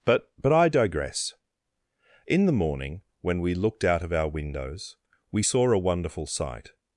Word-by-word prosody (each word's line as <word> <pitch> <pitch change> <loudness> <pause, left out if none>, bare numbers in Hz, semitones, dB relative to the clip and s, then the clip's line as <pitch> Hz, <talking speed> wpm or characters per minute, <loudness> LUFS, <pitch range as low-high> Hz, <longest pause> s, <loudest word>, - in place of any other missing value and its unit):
But - - +2
but 135 - +3
I 165 +2 +7
digress. 115 - 0 0.9
In 190 +4 +4
the 160 -10 +3
morning, 75 +2 -3 0.2
when 90 -1 -1
we 90 0 0
looked 110 +5 -2
out 85 0 +3
of 90 -1 -6
our 80 -1 +1
windows, 75 -3 -8 0.4
we 105 0 0
saw 125 +2 +4
a 95 - +4
wonderful 90 -3 -3
sight. 70 - -6
90 Hz, 165 wpm, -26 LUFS, 80-110 Hz, 0.9 s, I